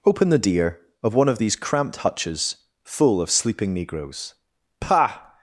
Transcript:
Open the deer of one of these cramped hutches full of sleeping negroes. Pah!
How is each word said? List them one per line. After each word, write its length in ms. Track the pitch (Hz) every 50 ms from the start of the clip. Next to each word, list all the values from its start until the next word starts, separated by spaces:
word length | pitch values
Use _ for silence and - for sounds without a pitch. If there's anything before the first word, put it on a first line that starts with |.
| _
Open 260 | 202 196 - 196 180
the 100 | 160 131
deer 400 | 104 101 90 87 85 85 87 - _ _ _ _ -
of 100 | 113 107
one 160 | 127 139 143
of 100 | 123
these 180 | 110 117 107 -
cramped 420 | - - - - 143 143 - -
hutches 600 | - - - - - - 87 80 76 - - - _ _ _ _ _ _
full 380 | - - - 151 131 104 87
of 80 | 85 -
sleeping 440 | - - - 117 107 - 107 98 92
negroes. 640 | 90 87 - - 78 73 69 71 - - - _ _ _ _ _ _ _ _ _ _
Pah! 400 | - - 196 165 143 113 - - - - _ _